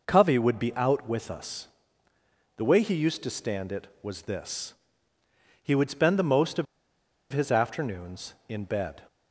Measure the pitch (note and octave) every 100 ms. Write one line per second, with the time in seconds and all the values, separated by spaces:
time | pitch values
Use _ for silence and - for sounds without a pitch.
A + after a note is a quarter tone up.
0 | - F#3 F#3+ B2+ A#2+ A2+ A#2 A#2+ B2+ C#3
1 | A2+ A2+ - F2 - - - _ _ _
2 | _ _ _ _ _ - A2+ G3 A3 E3+
3 | D#3 - C3 - A#2+ G2 F#2+ G2 - _
4 | G#2 F#2+ - F#2 - - - _ _ _
5 | _ _ _ _ _ _ - C#3 C#3+ -
6 | D#3 G3 E3+ C3+ D#3+ - D3 _ _ _
7 | _ _ _ C#3 C#3+ A#2 A#2 - C#3 F#2
8 | F2+ F#2 - - - A2 G2 G#2 F2 C#2
9 | - _ _